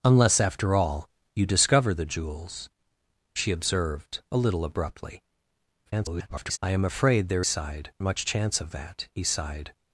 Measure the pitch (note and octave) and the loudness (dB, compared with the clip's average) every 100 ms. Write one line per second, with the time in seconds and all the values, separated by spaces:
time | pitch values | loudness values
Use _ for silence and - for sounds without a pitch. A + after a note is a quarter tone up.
0 | B2+ B2+ A2+ - G2 - G2 G2 E2+ D2 | 8 8 8 4 2 0 2 2 2 -2
1 | - _ _ - F#2+ F#2+ - C#3 A#2+ E2 | -10 _ _ -2 2 4 6 4 4 -2
2 | D#2 - D#2 D2+ E2+ - - _ _ _ | -4 -4 -6 -8 -12 -12 -14 _ _ _
3 | _ _ _ - - E2+ - F#2 E2 D2+ | _ _ _ -4 -2 -2 0 0 -2 -4
4 | - - _ B2+ A#2+ F2 D#2+ E2+ D2+ - | -10 -14 _ 0 0 0 -4 -4 -6 -8
5 | - - _ _ _ _ _ _ _ G#2+ | -14 -14 _ _ _ _ _ _ _ -4
6 | G#2 E2+ - - - - F#2 F#2+ F#2 - | -2 -6 -6 -10 -8 -4 -2 0 0 2
7 | C3+ A#2 F2+ F#2 F2+ - D2+ D2+ D2 _ | 4 4 2 0 0 -2 -6 -10 -12 _
8 | F#2+ F#2 - G#2+ G#2+ - D#2 C#2+ D#2+ - | -2 -2 -4 -2 -2 -2 -6 -10 -12 -14
9 | - - F#2 - D2+ D2+ D2 _ _ | -12 -6 -4 -4 -6 -8 -12 _ _